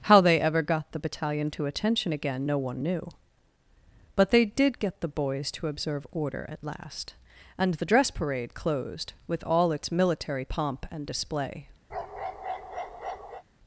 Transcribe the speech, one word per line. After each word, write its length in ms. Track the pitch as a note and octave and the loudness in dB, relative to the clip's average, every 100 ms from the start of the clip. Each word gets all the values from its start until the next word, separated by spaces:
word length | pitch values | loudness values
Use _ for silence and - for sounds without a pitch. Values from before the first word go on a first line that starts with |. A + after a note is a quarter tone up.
How 140 | - G#3 | 10 8
they 200 | F3 E3 | 10 6
ever 240 | D#3+ D#3+ | 4 2
got 220 | D#3 D#3+ - | 2 -2 -2
the 80 | D#3+ | -6
battalion 520 | D#3 - D3+ D3 D3+ | -6 -4 -2 -2 -2
to 160 | - C#3+ | -2 -4
attention 440 | - G#3+ A3+ F3 | 0 0 0 0
again 380 | D3+ D3 B2+ C#3 | -2 -2 -2 0
no 100 | C#3+ | 0
one 280 | C3 B2 | 0 -2
knew. 240 | D3 F3+ - - _ _ _ _ _ _ - - - | -2 -2 -6 -16 _ _ _ _ _ _ -20 -20 -4
But 160 | - G3 | 2 6
they 140 | A#3+ | 6
did 340 | A3 - C#4 - | 4 4 2 2
get 220 | G3+ - | -4 -2
the 80 | D#3+ | -6
boys 420 | D#3 C#3 C#3 C#3+ | -2 -2 -2 -4
to 160 | - D#3 | -4 -6
observe 380 | D3 - C#3+ C#3 | -4 -4 -4 -6
order 320 | E3 D3 - - | -4 -4 -4 -10
at 120 | D#3 | -10
last, 520 | D3+ - C#3 - - - - - - - | -10 -10 -12 -12 -14 -16 -20 -20 -20 0
and 180 | F#3 | 0
the 120 | E3 D#3+ | 0 4
dress 240 | A3 - | 4 4
parade 420 | - D3+ C3 A#2+ | -2 -2 -2 -4
closed 640 | - E3+ C#3+ B2 D#3 - - - | -2 0 0 -2 -8 -12 -14 -6
with 160 | E3+ | -4
all 280 | - E3 F3 | 2 2 4
its 180 | D3 - | 0 -2
military 540 | E3+ F#3 D#3 - C3+ | 2 2 2 -4 -6
pomp 420 | C3 - D3+ C3 - | -4 -2 -2 -4 -8
and 160 | D#3+ C#3+ | -8 -6
display. 600 | - - D3+ C3+ - C#3 - _ - - - - - - - - - - - - - - - _ _ | -8 -4 -4 -4 -8 -16 -20 _ -10 -10 -8 -10 -8 -8 -8 -8 -10 -10 -10 -10 -10 -12 -18 _ _